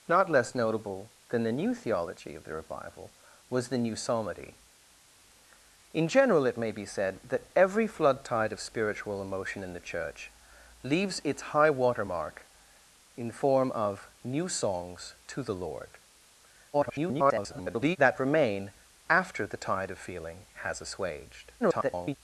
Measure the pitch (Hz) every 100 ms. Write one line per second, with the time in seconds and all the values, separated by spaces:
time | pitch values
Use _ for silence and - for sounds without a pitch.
0 | - 175 180 143 117 131 113 110 107 95
1 | 101 - - 120 113 123 214 240 - 95
2 | 85 87 - 76 - 78 80 73 - -
3 | 90 - - - _ 127 123 127 117 107
4 | - 117 101 85 - - - _ _ -
5 | _ _ - - - - - - - -
6 | 160 262 269 170 127 117 113 101 101 -
7 | 95 95 - 127 - - 190 208 220 -
8 | 151 131 - 117 107 101 - 123 107 98
9 | 107 98 98 95 92 104 92 87 - 87
10 | 78 - - - - - - - 127 160
11 | 196 - 147 131 - 151 156 131 123 120
12 | 101 87 78 - - - - - - -
13 | _ - 117 - 139 135 131 - 104 101
14 | - - 123 139 180 - 110 90 87 90
15 | - - - - 117 92 87 62 - -
16 | - - - _ - - - 143 143 -
17 | 170 147 139 113 101 - 90 120 139 185
18 | 131 - 135 156 127 98 98 - - -
19 | - 165 180 - 101 - - 98 95 90
20 | - 87 82 85 - - 92 80 90 -
21 | 92 73 - - - - 214 120 123 90
22 | 87 139